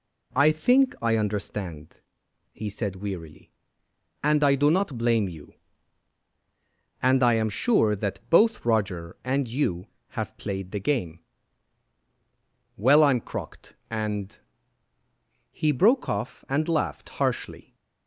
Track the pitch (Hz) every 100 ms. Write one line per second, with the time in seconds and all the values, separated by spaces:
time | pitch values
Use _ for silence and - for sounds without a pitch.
0 | _ _ _ 131 151 156 - 262 262 -
1 | 117 113 107 104 - 107 92 78 76 -
2 | _ _ _ _ _ - 107 - 104 95
3 | 101 90 80 - - _ _ _ _ _
4 | _ _ 147 151 143 139 143 175 196 123
5 | 117 113 98 80 - _ _ _ _ _
6 | _ _ _ _ _ _ _ _ _ _
7 | 127 131 123 113 110 - - 131 107 101
8 | 104 - _ 170 226 - 120 110 101 87
9 | 82 - 127 139 123 123 127 87 98 _
10 | _ - 107 - 110 98 92 101 147 139
11 | 85 80 _ _ _ _ _ _ _ _
12 | _ _ _ _ _ _ _ - 110 151
13 | 147 127 - 107 80 - - _ _ 110
14 | 107 104 98 - _ _ _ _ _ _
15 | _ _ _ _ _ _ 156 131 202 269
16 | - 104 123 - - 143 160 160 85 -
17 | - - 135 117 - - - _ _ _